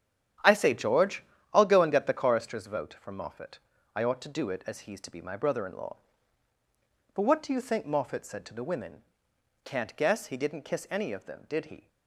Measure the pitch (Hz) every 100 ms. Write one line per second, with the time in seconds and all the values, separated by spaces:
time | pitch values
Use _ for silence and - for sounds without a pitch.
0 | _ _ _ _ 190 208 165 113 110 135
1 | 190 - _ _ _ 185 202 190 160 143
2 | - 127 131 117 - 113 98 101 78 -
3 | - 98 82 - - - _ _ _ 104
4 | 120 131 151 147 113 92 - 107 - 98
5 | - 85 90 101 147 123 95 50 - -
6 | _ _ _ _ _ _ _ _ _ _
7 | _ - 208 302 302 262 - 226 - 147
8 | 131 135 - 104 90 110 131 165 87 73
9 | _ _ _ _ _ _ - 135 113 -
10 | 151 220 - 127 143 156 - 170 - 190
11 | 185 98 - 69 - 156 151 - _ _